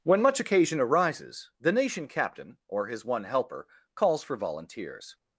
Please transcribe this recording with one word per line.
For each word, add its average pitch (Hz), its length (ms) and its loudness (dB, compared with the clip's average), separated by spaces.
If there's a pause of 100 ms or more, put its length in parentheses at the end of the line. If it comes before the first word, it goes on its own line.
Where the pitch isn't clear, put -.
When 185 160 6
much 202 200 4
occasion 165 400 4
arises 139 800 0
the 147 120 2
nation 226 360 -2
captain, 113 500 -6 (100)
or 101 200 -2
his 110 160 -10
one 117 200 -4
helper, 101 440 -4 (280)
calls 170 280 2
for 127 140 -6
volunteers. 82 800 -8 (200)